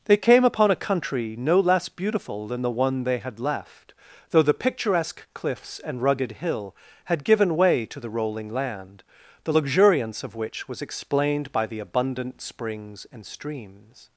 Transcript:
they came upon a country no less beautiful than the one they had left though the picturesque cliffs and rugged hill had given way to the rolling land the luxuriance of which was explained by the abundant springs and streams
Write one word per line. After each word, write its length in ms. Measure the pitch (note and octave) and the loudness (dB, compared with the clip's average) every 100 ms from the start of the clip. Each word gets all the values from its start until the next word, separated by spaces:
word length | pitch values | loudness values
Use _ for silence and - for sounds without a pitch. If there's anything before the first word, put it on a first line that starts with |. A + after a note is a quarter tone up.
they 120 | - G#3 | 4 4
came 260 | - B3 | 6 6
upon 280 | B3 - G#3 | 6 4 2
a 40 | |
country 600 | F#3 - F#3 - C3 A2+ A2 | 2 0 -2 0 -4 -4 -4
no 220 | C3 F3+ | 2 4
less 280 | F3 F#3 - | 4 2 0
beautiful 600 | - G3 A3 - G#2 G#2+ | -6 -4 -4 -6 -8 -6
than 160 | B2 | -2
the 80 | B2 | -2
one 320 | A#2 C3 C3 | 0 0 0
they 160 | B2 B2 | -2 -2
had 200 | B2+ G#2+ | -4 -6
left 540 | B2+ B2+ - - - _ - - _ | -4 -4 -10 -20 -20 _ -20 -20 _
though 100 | E3 | 4
the 120 | C#3+ | 4
picturesque 720 | D3 B3+ - G#3+ F3 D#3+ - - | 2 -2 -2 -2 0 -2 -10 -18
cliffs 460 | - D#3 B2+ - - | -8 -6 -6 -10 -12
and 160 | E3+ B2+ | -8 0
rugged 320 | C3 C3 B2+ | 2 2 -2
hill 420 | G#2+ E3+ B2 G2 _ - - | -4 -4 -4 -6 _ -20 -20
had 180 | - E3 | -4 -4
given 320 | C#3+ A3 F#3+ | 2 4 4
way 300 | D#3+ F#3 C#3+ | 4 4 2
to 140 | A2 C#3 | -2 -8
the 100 | A2+ | -6
rolling 400 | A2+ A2 G#2+ G#2+ | -2 -2 -4 -6
land 540 | A#2 C3+ G2+ F#2+ G2 _ _ - _ | -6 -4 -8 -12 -20 _ _ -20 _
the 100 | - | 0
luxuriance 720 | D#3 C#3 C#3+ G#3 D#3+ A2+ G#2+ | 0 2 6 6 6 0 -6
of 140 | A2+ A2+ | -10 -6
which 320 | A2 - - | -6 -6 -10
was 120 | A#2+ | -8
explained 680 | C#3 - - C#3 C#3+ D3 C#3+ | -8 -10 -2 0 2 -2 -2
by 160 | - A2 | -2 -2
the 140 | G#2+ | -6
abundant 600 | G#2 C3+ C3 B2+ B2+ - | -2 0 0 -2 -8 -10
springs 680 | - - A2+ G#2+ G#2 G2+ - | -16 -8 -6 -6 -10 -16 -16
and 140 | A2+ G2+ | -16 -16
streams 800 | - D3 D3 G2+ G2 G#2+ A#2+ - | -12 -10 -10 -12 -18 -20 -20 -20